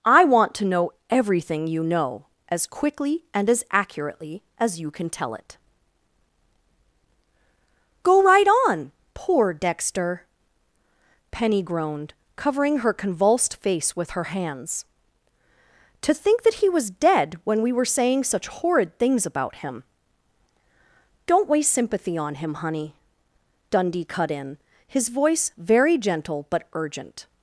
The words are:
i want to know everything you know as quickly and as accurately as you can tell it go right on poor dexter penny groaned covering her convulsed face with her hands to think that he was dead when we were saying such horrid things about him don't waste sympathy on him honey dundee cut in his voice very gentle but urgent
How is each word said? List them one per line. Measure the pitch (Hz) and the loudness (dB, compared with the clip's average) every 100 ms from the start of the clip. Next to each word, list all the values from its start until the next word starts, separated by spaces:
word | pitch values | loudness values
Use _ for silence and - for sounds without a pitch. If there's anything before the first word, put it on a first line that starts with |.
i | 220 285 | 6 6
want | 339 240 208 | 6 6 4
to | - | 0
know | 196 180 175 _ _ | -2 0 -2 _ _
everything | 254 208 180 - 156 160 | 0 2 -2 -2 -4 -2
you | 160 | -2
know | 160 170 135 113 _ _ _ | 0 0 -2 -6 _ _ _
as | 175 | -6
quickly | - - 294 - 285 330 _ | -4 -4 -4 -2 -4 -4 _
and | 202 202 | -2 0
as | 240 - | 0 0
accurately | 196 190 - 147 - 156 165 _ _ | -2 -2 -8 -8 -10 -14 -16 _ _
as | 226 170 | -4 -4
you | 156 | -10
can | - 170 | -8 -8
tell | - 131 | -6 -8
it | 110 _ - _ _ _ _ _ _ _ _ _ _ _ _ _ _ _ _ _ _ _ _ _ _ _ _ | -8 _ -20 _ _ _ _ _ _ _ _ _ _ _ _ _ _ _ _ _ _ _ _ _ _ _ _
go | 359 381 | 4 6
right | 381 381 403 466 480 | 8 6 6 4 2
on | 170 135 _ _ | -2 -6 _ _
poor | - - 330 202 | -10 0 2 2
dexter | 151 180 165 - - 175 175 _ _ _ _ _ _ _ _ _ _ _ | 0 -4 -2 -6 -4 -4 -6 _ _ _ _ _ _ _ _ _ _ _
penny | - 226 202 | -4 0 0
groaned | 175 170 156 147 151 _ _ - | -2 -4 -4 -6 -12 _ _ -4
covering | 294 277 285 294 | -4 0 0 2
her | 226 | 0
convulsed | - 202 170 196 240 - - | -2 -6 2 4 4 0 -4
face | 202 175 - - | -2 -2 -4 -6
with | 170 | -6
her | 185 | -6
hands | 151 190 170 135 160 - - _ _ _ _ _ _ _ _ _ _ _ | -6 -4 -6 -6 -10 -12 -12 _ _ _ _ _ _ _ _ _ _ _
to | - | -2
think | 302 403 466 | 0 2 4
that | 453 - | 2 2
he | 403 | 0
was | 339 214 | 2 -2
dead | 185 320 370 151 170 | 2 4 4 0 -6
when | - 214 | -2 0
we | 233 | 0
were | 247 | 0
saying | 247 - 247 262 | 0 0 0 0
such | 262 202 - | -2 -4 -6
horrid | - 339 339 180 _ | -4 0 2 0 _
things | 240 254 | 0 0
about | 160 143 131 | -2 -4 -6
him | - 143 117 _ _ _ _ _ _ _ _ _ _ _ _ _ _ - | -8 -12 -12 _ _ _ _ _ _ _ _ _ _ _ _ _ _ 2
don't | 349 415 | 2 4
waste | 302 294 | 2 2
sympathy | - 233 202 - 170 | 0 -2 -2 -4 -4
on | 147 | -6
him | 143 156 | -6 -6
honey | 147 160 160 156 _ _ _ _ _ _ _ _ | -6 -6 -6 -8 _ _ _ _ _ _ _ _
dundee | 202 180 175 | 0 0 -4
cut | 160 - 160 | -6 -4 -4
in | 147 139 147 _ _ _ | -4 -8 -14 _ _ _
his | 269 233 | -4 -2
voice | 240 302 320 - - | 0 0 0 -4 -8
very | 170 226 294 330 | 2 4 4 2
gentle | 202 165 151 151 147 | 0 -4 -4 -8 -4
but | 170 - | -6 -4
urgent | 160 156 143 - - - _ | -8 -6 -8 -14 -18 -20 _